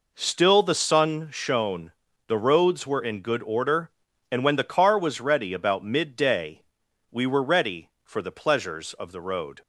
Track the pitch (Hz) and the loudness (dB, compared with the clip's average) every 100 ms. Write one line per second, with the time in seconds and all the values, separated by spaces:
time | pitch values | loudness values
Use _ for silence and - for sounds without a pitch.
0 | _ - - - 180 202 180 160 - 156 | _ -8 -8 4 6 6 4 -2 2 4
1 | 156 156 156 - - 123 107 87 82 _ | 4 -2 -10 -10 -2 0 0 -4 -10 _
2 | _ _ _ 110 117 156 180 160 135 139 | _ _ _ 0 4 4 4 0 -4 -4
3 | 117 104 98 117 104 110 131 160 165 _ | -4 -6 -4 -4 -2 -2 0 -2 -4 _
4 | _ _ _ 127 139 143 127 - 190 214 | _ _ _ 0 0 0 -2 2 4 4
5 | 165 117 127 147 98 90 104 98 101 135 | -2 -4 -2 -2 -2 -4 -2 -2 -2 -4
6 | 160 120 139 101 78 78 _ _ _ _ | -4 -2 0 0 -4 -14 _ _ _ _
7 | _ 117 131 139 131 175 120 85 80 _ | _ -4 -2 0 2 0 0 -6 -16 _
8 | _ 110 87 - 156 139 95 80 80 - | _ -8 -8 -4 0 0 -2 -10 -12 -14
9 | 92 90 87 92 76 67 | -12 -10 -6 -6 -6 -12